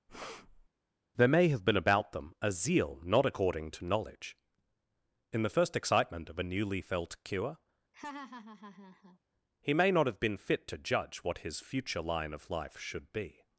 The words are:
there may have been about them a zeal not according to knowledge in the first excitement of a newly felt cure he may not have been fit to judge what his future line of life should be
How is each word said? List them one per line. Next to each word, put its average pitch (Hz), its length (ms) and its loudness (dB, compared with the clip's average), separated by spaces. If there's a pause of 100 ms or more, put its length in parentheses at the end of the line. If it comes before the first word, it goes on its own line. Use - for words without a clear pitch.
(1160)
there 123 120 8
may 170 200 6
have 123 160 0
been 104 140 4
about 101 340 4
them 78 300 -8
a 107 100 0
zeal 87 500 0
not 101 220 4
according 82 480 0
to - 140 -10
knowledge - 500 -4 (960)
in 110 120 0
the 107 120 -2
first 170 200 2
excitement 101 520 0
of 85 120 -8
a 92 40 -2
newly 95 380 -2
felt 87 420 -6
cure 117 340 -4 (2000)
he 143 100 -2
may 180 200 4
not 160 140 6
have 117 140 -2
been 107 160 0
fit - 320 -4
to - 100 -8
judge - 420 -4
what 87 200 -4
his 80 220 -8
future 123 400 -6
line 80 320 -2
of - 160 -14
life 78 280 -6
should - 360 -10
be 104 300 -8 (140)